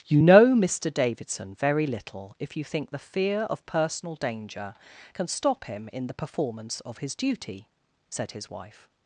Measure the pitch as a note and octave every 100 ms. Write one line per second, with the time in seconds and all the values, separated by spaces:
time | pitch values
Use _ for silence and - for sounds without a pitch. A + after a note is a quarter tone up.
0 | - D3 D#3+ G3 B3+ B3 F3+ - E3 C#3+
1 | B2 A2+ - - G2 F#2+ C#3+ D3 D3+ A2
2 | - F#2+ G2 - C#3+ D#3 D3 D#3 C#3 C#3
3 | - F#3+ F#3+ G#3 A3 - - E3 D#3 -
4 | F3 D#3 C3 A2+ G#2+ G2 G2+ G2+ - -
5 | - - F3 - D4 B3 - G#2 A2 C3
6 | B2+ - - - C3+ A2 A2 - - A#2
7 | C#3 - C4+ A#3+ - G2 - _ _ _
8 | _ - A2 G#2+ - F#2+ F#2 - _ _